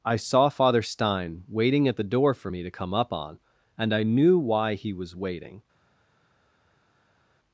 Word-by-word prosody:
I 115 Hz, +1 st, 0 dB
saw 130 Hz, +5 st, +3 dB
Father 130 Hz, -4 st, +3 dB
Stein 95 Hz, -6 st, -3 dB
waiting 125 Hz, +7 st, +2 dB
at 125 Hz, -, -2 dB
the 110 Hz, -, -2 dB
door 130 Hz, +7 st, +2 dB
for 100 Hz, -, -11 dB
me 90 Hz, -2 st, -7 dB
to 90 Hz, -, -10 dB
come 90 Hz, 0 st, -9 dB
up; 120 Hz, +3 st, -1 dB
on -, -, -8 dB, 0.4 s
and 110 Hz, -1 st, 0 dB
I 105 Hz, -, +1 dB
knew 140 Hz, +12 st, +5 dB
why 110 Hz, -7 st, 0 dB
he 105 Hz, +2 st, -7 dB
was 90 Hz, -2 st, -11 dB
waiting. 90 Hz, -2 st, -9 dB
110 Hz, 165 wpm, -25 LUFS, 95-125 Hz, 0.4 s, knew